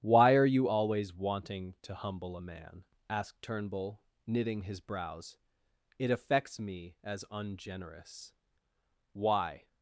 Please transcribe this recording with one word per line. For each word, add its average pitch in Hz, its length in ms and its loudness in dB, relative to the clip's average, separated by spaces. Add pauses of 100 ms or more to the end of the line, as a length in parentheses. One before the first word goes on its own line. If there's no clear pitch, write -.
"Why 117 320 10
are 139 140 8
you 131 200 4
always 107 480 0
wanting 95 680 -4
to 98 120 -12
humble 90 440 -8
a 87 40 -10
man?" 87 440 -14 (260)
asked 107 320 -4
Turnbull, 101 640 -6 (240)
knitting 113 340 -2
his 95 180 -8
brows. 85 580 -10 (600)
"It 127 140 0
affects - 480 -2
me 90 420 -10
as 101 300 -8
ungenerous." 92 1000 -12 (800)
"Why 101 520 0 (180)